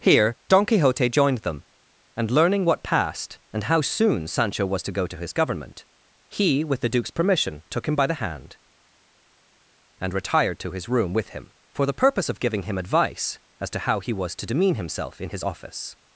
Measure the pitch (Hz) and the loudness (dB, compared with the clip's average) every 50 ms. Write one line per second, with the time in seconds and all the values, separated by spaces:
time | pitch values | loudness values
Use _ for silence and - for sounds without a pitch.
0 | - 202 156 120 107 113 117 _ _ - - 190 208 - 233 185 151 131 123 - | 6 6 6 6 6 4 2 _ _ 4 4 4 6 4 2 4 4 4 4 4
1 | 131 123 120 147 143 139 131 113 - - 78 69 - _ _ _ _ _ _ _ | 0 2 4 2 2 4 2 0 -2 -4 -6 -6 -10 _ _ _ _ _ _ _
2 | _ _ _ 117 117 107 120 147 165 180 202 202 185 165 147 - - - 175 139 | _ _ _ -4 -2 2 4 4 4 4 2 2 2 2 0 0 0 0 0 0
3 | 95 78 - - - - - - _ _ - 110 110 110 165 165 147 - - - | 0 0 -4 -8 -12 -12 -14 -20 _ _ -6 -4 0 2 0 2 0 -2 0 2
4 | 220 220 139 90 78 80 - - 120 104 - - 101 95 95 92 - - 87 98 | 2 2 2 0 -2 -2 -2 0 0 0 0 -2 -2 0 0 -2 -4 -4 -2 -2
5 | 92 87 - 80 87 85 - - 160 139 107 82 - - - - - _ _ _ | -4 -4 -4 -8 -8 -6 -2 -2 0 0 -2 -6 -6 -12 -16 -20 -20 _ _ _
6 | _ _ _ _ _ _ - - 202 175 135 139 160 151 139 - - 120 113 123 | _ _ _ _ _ _ -2 0 2 2 2 2 0 -2 -2 -2 0 0 0 0
7 | 117 - _ - 170 202 190 - - - 76 76 - _ - 120 - - 151 147 | -2 -2 _ -2 2 2 2 0 0 -4 -6 -10 -14 _ -8 -4 -2 0 0 0
8 | 135 139 165 - 120 87 78 69 67 - - _ _ _ _ _ _ _ _ _ | 0 0 0 -4 -4 -6 -6 -8 -12 -16 -20 _ _ _ _ _ _ _ _ _
9 | _ _ _ _ _ _ _ _ _ _ _ _ _ _ _ _ _ _ _ _ | _ _ _ _ _ _ _ _ _ _ _ _ _ _ _ _ _ _ _ _
10 | 92 90 90 95 - - - 160 131 98 87 - - 90 82 95 - - 123 123 | -6 -2 -2 -4 -2 0 2 2 2 2 -2 -4 -8 -6 -6 -6 -4 0 0 0
11 | 101 87 92 113 104 - - 73 - - _ _ _ _ _ - 139 131 139 - | 0 2 0 -2 -2 -2 -12 -14 -14 -14 _ _ _ _ _ -2 -2 -2 2 2
12 | 254 277 269 - - - 117 - - 117 107 101 87 104 101 95 87 95 139 165 | 2 2 2 2 -4 -4 -4 -2 -2 0 0 -2 -2 -2 -4 -4 -2 0 2 2
13 | 156 90 - - - - - - _ _ _ _ 98 - - 95 - 135 113 101 | 2 0 -2 -6 -8 -8 -8 -12 _ _ _ _ -8 -6 -4 -4 -2 0 -2 -2
14 | - - 113 95 92 87 - - - 92 117 151 190 196 151 110 90 80 - - | -2 -4 -2 -2 -2 -4 -4 -8 -6 -2 0 2 2 2 2 0 -4 -6 -6 -6
15 | 80 64 - - 90 90 - 92 - 95 85 - - - - - - - - _ | -6 -6 -6 -8 -8 -8 -6 -4 -4 -4 -6 -6 -14 -14 -12 -12 -12 -12 -14 _
16 | _ _ _ | _ _ _